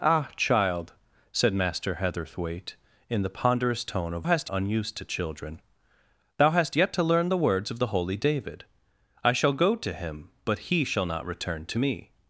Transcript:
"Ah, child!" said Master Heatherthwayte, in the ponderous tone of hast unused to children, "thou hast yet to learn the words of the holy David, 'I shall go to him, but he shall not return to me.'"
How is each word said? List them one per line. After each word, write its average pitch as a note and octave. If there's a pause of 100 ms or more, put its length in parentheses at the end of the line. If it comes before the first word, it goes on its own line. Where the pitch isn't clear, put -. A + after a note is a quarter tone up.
"Ah, D3+
child!" F#2 (380)
said A2
Master F#2
Heatherthwayte, E2+ (320)
in A2
the F#2+
ponderous B2
tone E2+
of E2+
hast E3
unused G2+
to F#2+
children, D#2+ (760)
"thou D3
hast E3
yet F3+
to F3
learn E3+
the F#3
words G#2
of A#2+
the A#2+
holy F#2+
David, B2+ (600)
'I B2
shall C#3+
go F3
to G#2
him, D#2+ (140)
but G#2+ (120)
he E3+
shall G2
not E2
return E2+
to A#2
me.'" A#2+ (180)